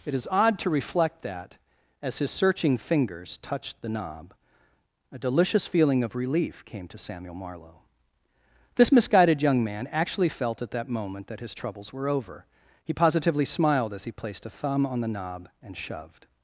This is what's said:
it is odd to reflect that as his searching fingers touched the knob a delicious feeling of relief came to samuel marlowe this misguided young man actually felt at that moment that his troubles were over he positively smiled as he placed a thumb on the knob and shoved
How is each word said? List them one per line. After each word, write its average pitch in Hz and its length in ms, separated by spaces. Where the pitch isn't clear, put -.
it 139 120
is 127 140
odd 208 300
to 185 100
reflect 156 540
that 92 340
as 131 180
his 143 120
searching 170 460
fingers 95 640
touched - 420
the - 80
knob 85 440
a 127 80
delicious 147 480
feeling 139 360
of 113 120
relief 127 480
came 92 240
to - 100
samuel 90 380
marlowe 87 460
this 240 160
misguided 175 500
young 135 200
man 104 300
actually 165 380
felt 117 320
at 117 100
that 120 160
moment 98 400
that 110 140
his 117 120
troubles 104 380
were 135 160
over 123 380
he 156 80
positively 156 520
smiled 139 480
as 98 120
he 113 60
placed - 340
a 113 40
thumb 139 360
on 123 160
the 113 60
knob 92 420
and 101 140
shoved - 520